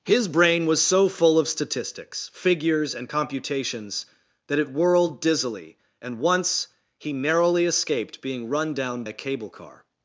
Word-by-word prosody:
His 235 -3 +3
brain 170 0 +4
was 160 0 +4
so 190 +4 +5
full 165 -4 +3
of 160 - +3
statistics, 150 -2 -5
figures, 160 -5 0
and 125 - -9
computations 135 -7 -4 0.4
that 145 +1 0
it 145 -3 -1
whirled 175 +2 +2
dizzily, 125 - -1 0.3
and 120 -1 -9
once 180 +3 +2 0.3
he 150 - -7
narrowly 170 +5 +2
escaped 170 0 -1
being 125 -3 -6
run 150 +3 -2
down 125 -3 -4
a 110 - -9
cable 135 -7 -6
car. - - -20
155 Hz, 150 wpm, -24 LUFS, 135-170 Hz, 0.4 s, so